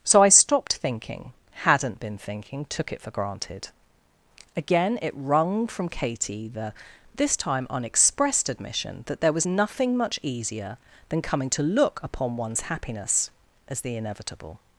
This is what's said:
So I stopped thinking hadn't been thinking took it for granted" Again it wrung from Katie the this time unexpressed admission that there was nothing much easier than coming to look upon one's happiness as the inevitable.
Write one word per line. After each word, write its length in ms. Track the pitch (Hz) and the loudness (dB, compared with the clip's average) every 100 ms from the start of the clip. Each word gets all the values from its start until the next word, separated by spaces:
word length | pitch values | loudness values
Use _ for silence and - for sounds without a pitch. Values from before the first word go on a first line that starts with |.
So 200 | - 208 | 8 8
I 60 | 202 | 10
stopped 440 | - - 285 - | 8 8 2 2
thinking 600 | - 143 113 - 50 120 - _ | -2 -2 -4 -8 -12 -14 -20 _
hadn't 480 | - 170 143 131 101 | 0 4 4 2 -4
been 180 | 110 101 | -8 -8
thinking 480 | - 104 - 139 | -8 -10 -8 -10
took 260 | 147 - - | -6 -4 -4
it 100 | 123 | -6
for 100 | - | -6
granted" 580 | 110 101 95 - 92 - _ _ _ _ _ _ - - - | -4 -4 -4 -8 -10 -12 _ _ _ _ _ _ -20 -8 -8
Again 420 | - 170 185 240 | 2 4 4 0
it 120 | 160 | -4
wrung 520 | - 135 151 165 208 233 | -4 2 4 4 0 -2
from 220 | - 175 | -4 -6
Katie 600 | - 123 117 - 107 110 | -2 -4 -4 -6 -6 -8
the 240 | 120 107 - - - - | -6 -8 -8 -20 -20 -20
this 220 | - 285 - | -4 -2 0
time 300 | 170 131 127 | 0 -2 -2
unexpressed 800 | 131 120 - - - 285 - - | -4 -2 4 2 4 0 2 -2
admission 540 | 123 104 - - 92 - | -4 -6 -6 -6 -10 -8
that 140 | - | 2
there 120 | 165 | 2
was 120 | 160 | 2
nothing 540 | 180 185 208 - 254 247 | 0 2 0 0 0 2
much 220 | 233 - | -2 -4
easier 540 | 151 120 110 107 98 113 _ - _ | -4 -4 -6 -6 -8 -12 _ -20 _
than 120 | 160 | -4
coming 280 | - 147 131 | 0 -2 0
to 140 | - | 0
look 360 | 147 220 285 - | 2 4 2 0
upon 340 | - - 127 120 | -10 -4 -4 -2
one's 240 | 113 113 | -4 -4
happiness 680 | - 165 - 110 95 - - _ _ _ - | -4 -6 -6 -8 -2 -2 -2 _ _ _ -8
as 140 | 135 | -6
the 140 | 127 113 | -4 -4
inevitable. 640 | 110 104 - - 78 - _ | -4 -6 -10 -12 -14 -16 _